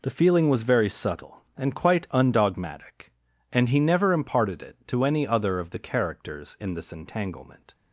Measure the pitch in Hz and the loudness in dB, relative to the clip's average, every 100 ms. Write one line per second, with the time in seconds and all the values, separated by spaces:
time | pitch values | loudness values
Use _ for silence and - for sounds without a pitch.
0 | 127 - 175 175 156 127 113 123 104 - | -8 2 4 6 4 2 4 4 2 0
1 | 101 85 69 - _ - 139 131 175 175 | -4 -4 -12 -20 _ -6 -6 0 2 2
2 | - 131 131 117 104 92 85 73 - _ | 0 2 4 4 2 -2 -8 -10 -18 _
3 | - _ _ _ _ 123 123 143 151 175 | -20 _ _ _ _ 0 2 2 2 2
4 | 196 170 143 127 104 85 - _ - 123 | 2 0 0 0 0 -4 -14 _ -6 -2
5 | 135 151 139 113 101 92 87 - - 127 | 0 0 0 0 0 -2 -4 -10 -6 -4
6 | 90 78 - 73 73 - 104 85 - 85 | -4 -6 -12 -12 -14 -10 -8 -6 -8 -12
7 | 76 113 98 85 - - _ _ _ | -10 -8 -8 -8 -16 -20 _ _ _